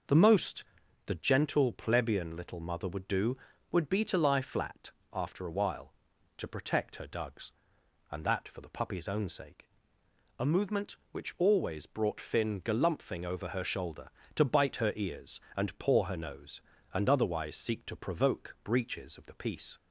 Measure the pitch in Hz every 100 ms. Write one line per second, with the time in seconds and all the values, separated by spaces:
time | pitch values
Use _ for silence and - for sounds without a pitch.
0 | - 147 208 208 - - - - _ _
1 | - 90 - 131 151 147 131 - - 120
2 | 117 101 82 82 87 87 82 87 90 92
3 | - 95 110 135 - _ _ 175 151 196
4 | 220 185 147 139 131 101 69 - - _
5 | _ 95 87 - 90 85 101 69 69 _
6 | _ _ _ - - 101 - 151 - -
7 | 76 87 76 - - _ _ _ _ _
8 | _ 76 78 113 - - - - 117 92
9 | 101 104 98 - 73 - _ _ _ _
10 | _ _ _ - 131 175 202 208 202 -
11 | _ - 165 - 185 202 101 78 - -
12 | 107 - - 117 110 101 - 110 165 156
13 | - 87 87 90 90 95 90 104 90 76
14 | 67 _ - - 139 143 143 - 110 104
15 | 98 71 69 - - - 101 - - 123
16 | 90 87 78 69 73 - _ _ _ 95
17 | 101 139 104 85 78 - - 113 - -
18 | - 82 135 104 - - - 123 117 -
19 | 65 - - - 117 - - - _